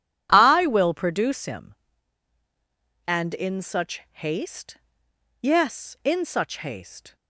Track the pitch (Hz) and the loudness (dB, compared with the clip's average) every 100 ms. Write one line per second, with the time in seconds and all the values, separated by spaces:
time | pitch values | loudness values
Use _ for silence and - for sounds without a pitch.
0 | _ _ - 196 240 330 349 214 175 165 | _ _ 4 8 8 6 4 2 2 0
1 | 180 165 240 269 - 104 52 - _ _ | -2 0 -2 -4 -8 -12 -14 -20 _ _
2 | _ _ _ _ _ _ _ _ _ _ | _ _ _ _ _ _ _ _ _ _
3 | - 175 170 - 190 190 185 180 170 - | -4 -4 -4 -4 -6 -6 -4 -4 -4 -10
4 | _ - 156 170 339 - - - _ _ | _ -8 -6 -4 -6 -12 -20 -20 _ _
5 | _ _ _ _ 247 339 294 - - - | _ _ _ _ 0 2 0 -6 -18 -6
6 | 269 359 349 220 160 - 151 104 - - | -4 -2 -2 -4 -4 -6 -10 -10 -14 -20
7 | - _ | -20 _